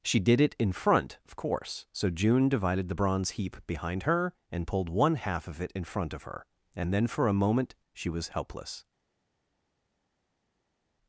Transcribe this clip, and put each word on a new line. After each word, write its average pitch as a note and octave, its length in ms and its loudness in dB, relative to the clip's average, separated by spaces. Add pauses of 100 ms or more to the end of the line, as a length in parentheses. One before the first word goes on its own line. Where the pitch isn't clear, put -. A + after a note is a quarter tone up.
She - 160 0
did A#2 220 6
it D3 160 4
in G#2 140 2
front, A2 540 0
of - 100 -20
course, - 560 -6
so - 180 0
June A2+ 400 4
divided F#2+ 400 0
the F2+ 60 -2
bronze F#2+ 380 0
heap - 340 -6
behind F2 380 -4
her F3 300 0 (160)
and F2 180 -4
pulled F#2+ 200 -2
one C3 280 2
half F2+ 320 -6
of D2+ 120 -10
it F2 160 -6
in F#2 80 -4
front E2 300 -4
of D2 100 -10
her - 220 -14 (300)
and F2+ 180 -2
then A2 140 2
for B2+ 200 0
a G2+ 60 4
moment G#2+ 420 2 (160)
she - 160 -8
was E2 220 -4
helpless. - 560 -10 (2250)